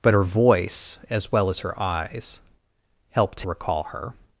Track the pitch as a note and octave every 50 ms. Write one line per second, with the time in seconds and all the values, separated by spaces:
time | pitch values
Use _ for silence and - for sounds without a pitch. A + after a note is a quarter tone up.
0 | - A#2+ G#2+ G2+ F#2+ F2+ F#2 A2 A#2+ B2 G#2+ F2+ F#2 G2 - - - - - -
1 | - _ A2+ A2 - - - G#2+ G2 F#2+ F#2+ - - G#2 - - G#2 F#2 E2+ E2
2 | E2 - - A#2 - - - - _ _ _ _ _ _ _ _ _ _ _ _
3 | _ _ _ - G#2 - - - - F#2 E2 - - - E2+ D#2 D2+ - - A#1+
4 | - - B2+ - - _ _ _